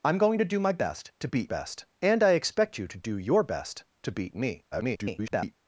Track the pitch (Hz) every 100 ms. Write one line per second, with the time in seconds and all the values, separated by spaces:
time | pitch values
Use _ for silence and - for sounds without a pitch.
0 | 143 185 208 220 190 202 196 175 90 76
1 | - _ 127 127 - 80 67 - - _
2 | 185 226 202 170 - - 214 - 92 95
3 | 110 101 92 165 104 80 - - _ _
4 | - 101 92 - 127 87 _ 113 120 107
5 | 101 98 110 101 - _